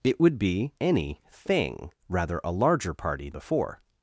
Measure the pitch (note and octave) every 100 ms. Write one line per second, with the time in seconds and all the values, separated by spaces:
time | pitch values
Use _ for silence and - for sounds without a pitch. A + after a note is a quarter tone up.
0 | C3 B2+ E3+ B2+ G2+ F2+ C#3 _ E3+ C#3
1 | D2 D2+ _ - - F#3 D2 - - _
2 | - F2+ E2 E2+ E2+ F2+ C3 E3 F2 D2+
3 | D#2+ C#2 C#2+ - - D#3 E2 - _ _